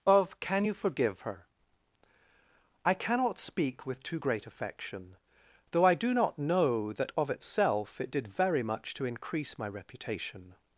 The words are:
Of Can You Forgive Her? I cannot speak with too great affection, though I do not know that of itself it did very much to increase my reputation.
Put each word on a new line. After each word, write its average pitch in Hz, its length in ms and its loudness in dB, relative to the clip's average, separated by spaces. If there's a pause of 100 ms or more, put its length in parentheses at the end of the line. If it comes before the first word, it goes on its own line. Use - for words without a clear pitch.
Of 196 320 4
Can 202 260 -2
You 214 80 0
Forgive 131 480 0
Her? 95 260 -8 (1400)
I 185 80 4
cannot 233 440 -2
speak - 480 -4
with 131 160 -6
too - 160 -6
great 127 300 0
affection, 95 720 -10 (560)
though 170 120 6
I 180 100 8
do 240 200 0
not 226 240 2
know 143 540 2
that - 240 -4
of 147 140 0
itself 113 720 0
it 127 80 -4
did 127 200 -4
very 180 340 2
much 110 320 -4
to 139 100 -4
increase 135 540 -6
my 110 80 -4
reputation. 95 880 -8 (240)